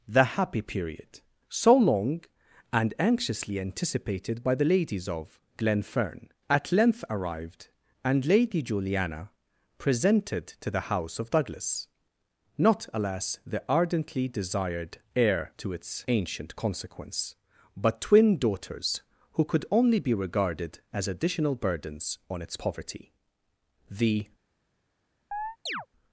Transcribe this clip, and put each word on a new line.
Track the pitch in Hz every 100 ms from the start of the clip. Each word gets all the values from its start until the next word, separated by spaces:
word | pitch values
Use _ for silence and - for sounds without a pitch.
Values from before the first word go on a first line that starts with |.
| -
THE | 117
happy | 131 - 185 110
period, | - 101 85 78 - - _ _ _
so | - 220
long | 269 196 104 110 165 - _ _ - _
and | 117 113 -
anxiously | 190 240 - 110 - 98
anticipated | 95 - 180 - - 95 - 117
by | 127
the | 131
ladies | 147 185 160 95 92
of | 82 78 _ _ -
Glenfern, | 110 104 98 131 95 - - _ _
at | 143 -
length | 185 233 220 -
arrived | 104 90 82 82 _ - _ _ _
and | 131 139
Lady | 135 208 240 170
Juliana | 120 104 95 95 90 78 98 _ _ _ _ _
presented | 143 120 175 220 - 92 - -
to | -
the | 95 -
house | 98 85 -
of | 113
Douglas | 160 127 82 - - - _ _ _ _ _ _ -
not, | 196 214 -
alas! | 113 98 95 - - -
the | 101 -
ardently | 143 175 170 156 131 131
desired | 110 92 101 92 85 85 - _ 127
heir | 113 90 78 -
to | 98
its | 87 - - -
ancient | 120 87 - 85 -
consequence, | 107 92 - - - - - - _ _ _ -
but | 110 -
twin | - 208 220 160
daughters, | 113 95 - - - - _ _ _
who | - 156
could | 156 -
only | 214 247 226
be | 127
regarded | 107 95 104 95 82 85 - _
as | 104 98
additional | 92 - - 151 131
burdens | 101 85 78 76 - - _
on | 90
its | 85
poverty. | - 101 - - - - _ _ _ _ _ _ _ _
The | 101 117 107 104 _ _ _ _ _ _ _ _ _ _ 831 880 906 - 1017 - _ _